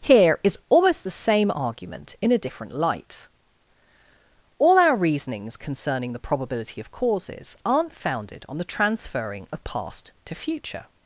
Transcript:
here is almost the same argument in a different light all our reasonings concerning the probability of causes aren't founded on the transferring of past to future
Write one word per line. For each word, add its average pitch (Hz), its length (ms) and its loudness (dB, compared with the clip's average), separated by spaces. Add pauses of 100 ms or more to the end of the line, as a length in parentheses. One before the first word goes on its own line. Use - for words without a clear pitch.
here 190 420 6
is 196 140 4 (120)
almost 349 340 6
the 190 80 -4
same 208 400 2
argument - 680 -6
in 226 100 2
a 240 80 2
different - 360 -10
light 143 520 -4 (1300)
all 359 220 6
our 330 160 6
reasonings 139 640 -2
concerning 131 560 -4
the 120 60 -8
probability 127 600 -4
of - 100 -14
causes - 720 -4
aren't 311 300 0
founded 117 560 -8
on 139 80 -8
the 175 60 -4
transferring 117 880 -4
of - 100 -12
past - 480 -8 (140)
to - 80 -10
future - 520 -8 (200)